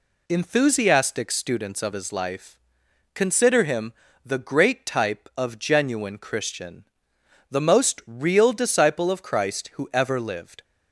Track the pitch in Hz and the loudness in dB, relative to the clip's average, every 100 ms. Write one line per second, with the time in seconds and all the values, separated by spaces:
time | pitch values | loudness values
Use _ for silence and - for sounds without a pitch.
0 | _ _ _ 175 170 233 285 277 214 160 | _ _ _ -4 0 2 2 2 4 4
1 | - - 117 - - 117 104 98 107 101 | 2 -6 -6 -6 -4 -4 -4 -6 -6 -6
2 | 90 101 92 95 - _ _ _ _ _ | -6 -6 -6 -8 -14 _ _ _ _ _
3 | _ - 190 - 240 247 151 120 113 _ | _ -4 -2 2 4 4 2 -2 -6 _
4 | _ _ 120 131 - 143 214 262 - 139 | _ _ -6 -6 0 4 4 2 -4 -2
5 | 107 104 - - 123 113 - 151 139 113 | -2 -4 -10 -6 -6 -6 0 2 2 -4
6 | 101 104 - 113 - - 90 92 _ _ | -6 -10 -8 -6 -6 -10 -14 -16 _ _
7 | _ _ _ _ _ 135 151 214 - - | _ _ _ _ _ -2 4 4 2 -4
8 | - 117 160 190 233 226 247 - 151 151 | -16 -4 2 4 4 2 -2 4 2 2
9 | 175 185 - 113 98 - - - 139 127 | -4 -4 -4 -2 -2 -6 -12 -12 -4 -2
10 | 131 131 110 87 87 - _ _ _ | 0 -2 -4 -10 -12 -20 _ _ _